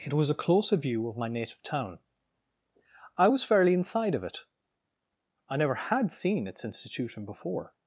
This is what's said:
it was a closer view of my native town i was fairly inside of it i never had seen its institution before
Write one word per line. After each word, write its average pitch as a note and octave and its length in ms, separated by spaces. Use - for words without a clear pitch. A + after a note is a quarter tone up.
it C#3 100
was D3 180
a D3+ 40
closer G3 420
view A#2 300
of A2 80
my A#2 120
native A#2 340
town G#2 380
i F#3 100
was B3+ 180
fairly F3+ 320
inside F#3 400
of G#2+ 80
it - 220
i C3+ 80
never C#3+ 180
had A3+ 380
seen F3+ 340
its - 180
institution A2 640
before G2+ 480